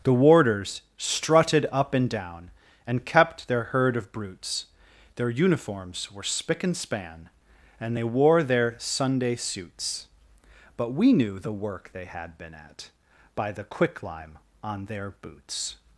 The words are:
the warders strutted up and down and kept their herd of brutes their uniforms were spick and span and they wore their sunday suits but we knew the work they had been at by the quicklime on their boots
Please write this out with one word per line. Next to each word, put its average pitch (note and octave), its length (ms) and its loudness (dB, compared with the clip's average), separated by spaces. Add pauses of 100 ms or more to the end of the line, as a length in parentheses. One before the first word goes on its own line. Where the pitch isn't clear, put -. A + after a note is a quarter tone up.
the C3 100 4
warders B2+ 680 6 (160)
strutted - 720 2
up C3+ 220 0
and B2+ 160 2
down F2 400 -8 (380)
and B2 180 -4
kept - 420 2
their A#2+ 180 0
herd B2+ 300 2
of A2 160 -6
brutes - 540 -10 (500)
their A#2+ 140 -2
uniforms A#2 840 0
were G2+ 120 -14
spick - 400 -4
and F3+ 120 -2
span E2 540 -8 (500)
and A#2 160 -4
they A#2 100 -2
wore C#3+ 380 4
their A#2+ 360 2
sunday B2+ 580 -2
suits - 680 -10 (720)
but A#2+ 160 -4
we A3+ 200 6
knew G#2+ 260 2
the A2 120 -8
work G2+ 420 -8
they F#2 120 -12
had E2+ 320 -12
been E2 180 -16
at D#2 360 -20 (440)
by G#2+ 160 -4
the G2+ 140 -12
quicklime E2 760 -6 (240)
on G2+ 220 -8
their G2+ 260 -10 (100)
boots - 540 -12 (220)